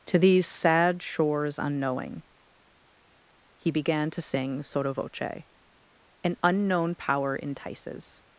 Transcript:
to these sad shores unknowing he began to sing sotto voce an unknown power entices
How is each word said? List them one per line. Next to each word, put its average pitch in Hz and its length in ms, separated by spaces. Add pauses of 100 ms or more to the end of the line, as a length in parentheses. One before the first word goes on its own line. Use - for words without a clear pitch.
to - 140
these 185 280
sad 170 540
shores 147 560
unknowing 139 640 (1300)
he - 140
began 151 420
to 170 100
sing 135 400
sotto 135 320
voce - 500 (800)
an 175 180
unknown 180 520
power 139 420
entices - 880 (140)